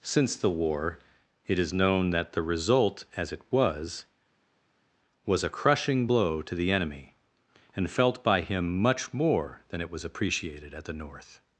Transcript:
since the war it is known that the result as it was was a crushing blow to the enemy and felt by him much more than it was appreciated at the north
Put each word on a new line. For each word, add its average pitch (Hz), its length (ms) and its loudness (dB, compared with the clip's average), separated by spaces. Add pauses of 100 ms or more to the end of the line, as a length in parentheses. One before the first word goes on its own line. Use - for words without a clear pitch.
since 135 320 2
the 107 140 2
war 82 480 0 (480)
it 92 140 0
is 85 140 0
known 92 380 4
that 85 200 -2
the 87 100 -2
result 95 600 2 (140)
as 85 160 -6
it - 180 -10
was 87 540 0 (1200)
was 92 160 2
a 87 80 -2
crushing 135 600 0
blow 101 340 2
to - 140 -6
the 87 160 0
enemy 76 420 -2 (640)
and 92 120 0
felt 127 360 0
by 95 180 4
him 90 400 -2
much 127 320 0
more 123 540 -2
than 85 140 -6
it 82 100 -8
was 82 120 -10
appreciated 76 680 -6
at 78 140 -12
the 82 80 -8
north 76 480 -14 (180)